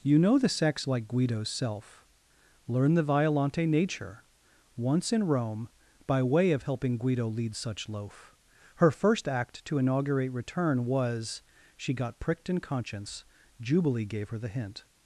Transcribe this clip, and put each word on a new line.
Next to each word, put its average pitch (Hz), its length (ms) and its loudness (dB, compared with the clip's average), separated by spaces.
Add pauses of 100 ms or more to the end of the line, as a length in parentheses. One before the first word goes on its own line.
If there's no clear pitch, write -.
You 143 140 4
know 202 220 6
the 254 100 2
sex - 380 -2
like 123 200 -2
Guido's 117 420 0
self. - 560 -8 (640)
Learn 131 280 2
the 170 80 8
Violante 147 640 4
nature! 151 560 0 (520)
Once 131 380 0
in 220 120 2
Rome, 117 440 -2 (380)
By 135 160 2
way 160 280 4
of 139 120 0
helping 127 340 -2
Guido 120 300 -2
lead 113 280 -4
such - 320 -8
loaf, 104 480 -12 (420)
Her 170 120 6
first 208 380 0
act 127 380 -4
to 151 120 -4
inaugurate 131 540 0
return 127 560 -2
Was, 120 560 -4 (340)
she - 160 -4
got 120 260 -6
pricked - 300 -4
in 180 120 0
conscience: 110 640 -8 (340)
Jubilee 127 460 0
Gave 104 240 -8
her 113 100 -8
the 117 80 -10
hint. 104 380 -10 (200)